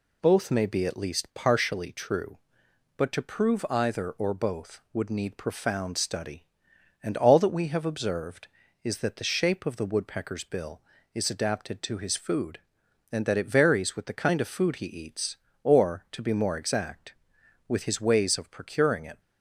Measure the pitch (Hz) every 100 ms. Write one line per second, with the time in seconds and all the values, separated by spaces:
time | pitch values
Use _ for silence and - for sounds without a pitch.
0 | _ _ 160 190 - 120 104 98 90 -
1 | 98 82 - - 127 120 - 98 87 -
2 | - 95 82 - _ _ _ _ _ -
3 | 139 - - - 220 226 - 120 117 110
4 | 90 - 101 98 107 87 - - _ 113
5 | 107 104 101 - 113 - - 98 92 90
6 | - 90 78 73 _ _ _ _ _ _
7 | 113 101 120 143 202 170 165 160 160 156
8 | 107 85 82 - - _ _ _ 120 101
9 | 110 - - - 170 185 151 120 101 104
10 | 95 98 - 87 - 95 78 78 _ _
11 | _ 113 - 101 107 107 - 92 - 104
12 | 95 - - 165 85 82 _ _ _ _
13 | _ 113 113 101 101 135 160 117 92 -
14 | - - 151 170 123 - 185 - 87 87
15 | 80 - - - _ _ 123 143 92 85
16 | _ - 117 107 104 82 - 117 85 -
17 | - _ _ _ _ _ _ 117 - 104
18 | 110 110 95 - - - - - 151 92
19 | 76 - _ _